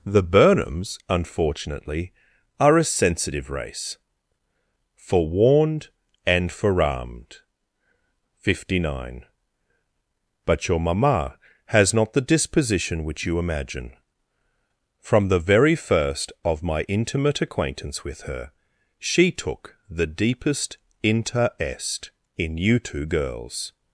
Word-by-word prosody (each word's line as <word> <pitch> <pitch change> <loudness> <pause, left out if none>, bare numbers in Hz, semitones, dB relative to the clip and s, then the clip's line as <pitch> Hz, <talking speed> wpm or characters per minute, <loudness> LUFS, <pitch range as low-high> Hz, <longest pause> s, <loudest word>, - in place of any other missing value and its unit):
The 100 0 +3
Burnhams, 90 +3 +4
unfortunately, 85 -1 -3 0.5
are 145 +3 +7
a 165 - +5
sensitive 75 - 0
race." - - -7 1.0
FOREWARNED 135 - +3 0.4
AND" 90 0 +3
FOREARMED. 65 - -1 1.0
Fifty 90 -4 -1
nine 60 -3 -10 1.2
But - - 0
your 85 - +1
mamma 85 - +1 0.3
has 100 -2 +5
not 110 -1 +1
the 140 -3 0
disposition 120 - +1
which 80 +2 -6
you 85 -1 -1
imagine. 70 -7 -6 1.0
From 105 -3 +2
the 95 -1 +3
very 100 - +5
first 70 - -1
of 80 -1 -2
my 80 -3 -2
intimate 135 +8 -1
acquaintance - - -5
with - - -10
her, - - -10 0.5
she 175 0 +4
took - - -9
the 85 0 -2
deepest 125 - -2 0.3
inter 115 +2 +1
est - - -5 0.3
in 80 -1 -4
you 110 +8 +3
two 75 -7 -8
girls." - - -5
90 Hz, 105 wpm, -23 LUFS, 80-120 Hz, 1.2 s, are